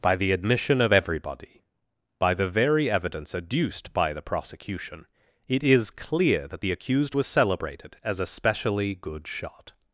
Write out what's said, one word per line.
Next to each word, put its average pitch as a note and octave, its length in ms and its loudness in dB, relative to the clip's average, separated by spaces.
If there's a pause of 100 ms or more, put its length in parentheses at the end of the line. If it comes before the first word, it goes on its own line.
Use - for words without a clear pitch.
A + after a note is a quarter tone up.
By F#2 140 4
the F#2+ 160 0
admission A#2 500 2
of A2 100 4
everybody, E2 680 0 (580)
by F2+ 140 2
the F#2+ 140 0
very C3+ 420 2
evidence E2+ 460 -4
adduced F#2 580 -4
by D#2+ 200 0
the D2+ 80 -8
prosecution, - 840 -8 (440)
it C3 120 0
is C3 300 4
clear B2+ 560 0
that E2 160 -10
the F#2+ 100 0
accused C3+ 440 -2
was C#3 140 0
celebrated F2+ 760 -2
as G2+ 160 -4
a F#2 80 -2
specially G2+ 680 -2
good D#2 300 -10
shot. - 500 -14 (180)